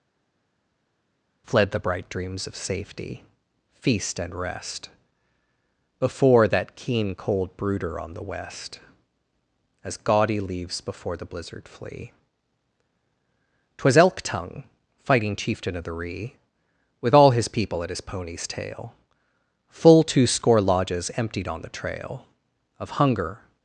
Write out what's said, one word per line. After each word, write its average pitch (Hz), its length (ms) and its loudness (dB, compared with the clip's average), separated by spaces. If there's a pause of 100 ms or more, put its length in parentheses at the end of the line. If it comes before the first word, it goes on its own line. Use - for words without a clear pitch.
(1500)
Fled 104 240 4
the 107 100 -6
bright - 300 -6
dreams 92 380 -8
of - 80 -14
safety, - 680 -10 (480)
feast - 460 -2
and 87 160 -8
rest - 560 -10 (1080)
Before 127 480 6
that 95 280 -2
keen, 110 380 -2
cold 95 420 -4
brooder 92 440 -4
on 82 160 -12
the 95 80 -12
West, 90 560 -12 (1040)
As 92 120 -8
gaudy 107 440 2
leaves 90 420 -8
before 92 340 -8
the 82 140 -14
blizzard - 380 -12
flee. - 460 -16 (1600)
'Twas 135 200 4
Elk 180 240 6
Tongue, - 420 -8 (340)
fighting 107 380 0
chieftain 104 400 -6
of 85 80 -8
the 85 80 -8
Ree, 87 440 -8 (640)
With 120 140 2
all 143 160 10
his 117 180 2
people 90 360 -4
at 85 60 -8
his - 120 -8
pony's 87 460 -10
tail - 480 -10 (720)
Full 160 320 8
two 139 240 2
score 113 360 2
lodges 92 540 0
emptied 107 320 -4
on 82 140 -8
the - 80 -14
trail - 560 -10 (540)
Of 98 120 -10
hunger 98 500 0 (220)